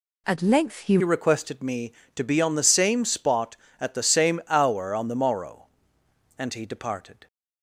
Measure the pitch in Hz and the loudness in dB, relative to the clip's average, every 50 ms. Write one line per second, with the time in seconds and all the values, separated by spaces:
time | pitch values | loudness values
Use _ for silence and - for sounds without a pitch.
0 | _ _ _ _ _ - 185 - 175 196 240 294 330 233 - - - - 196 185 | _ _ _ _ _ -4 -2 0 2 2 4 2 2 0 -8 -10 0 2 2 2
1 | 180 170 170 156 - 165 156 147 - - 143 - 131 131 127 120 117 117 _ - | 4 2 0 2 4 2 2 2 0 -12 -12 -8 -6 -6 -6 -6 -8 -10 _ -20
2 | _ _ _ - 127 113 143 156 160 160 156 151 135 - - - 185 202 233 247 | _ _ _ -8 -4 0 0 2 2 0 0 0 2 2 2 4 2 2 0 0
3 | 233 - - - _ 147 123 113 113 - - _ _ _ _ _ 135 131 _ 127 | -2 -4 -4 -2 _ 0 0 0 0 -4 -10 _ _ _ _ _ -8 -6 _ -4
4 | 117 - - 165 156 165 170 170 - - 160 147 143 131 110 95 92 95 101 110 | 0 2 2 4 4 2 0 -2 -4 0 2 4 4 4 2 -2 -4 -4 -4 -4
5 | 117 117 120 127 135 131 117 95 87 67 57 60 - _ _ _ _ _ _ _ | -4 -4 -2 0 0 0 0 -2 -6 -10 -16 -20 -20 _ _ _ _ _ _ _
6 | _ _ _ _ _ _ _ - 135 123 - 117 113 110 113 - - 120 104 92 | _ _ _ _ _ _ _ -10 -10 -8 -8 -10 -10 -10 -10 -8 -6 -8 -8 -8
7 | - - - _ - _ _ _ _ _ _ _ | -10 -20 -20 _ -20 _ _ _ _ _ _ _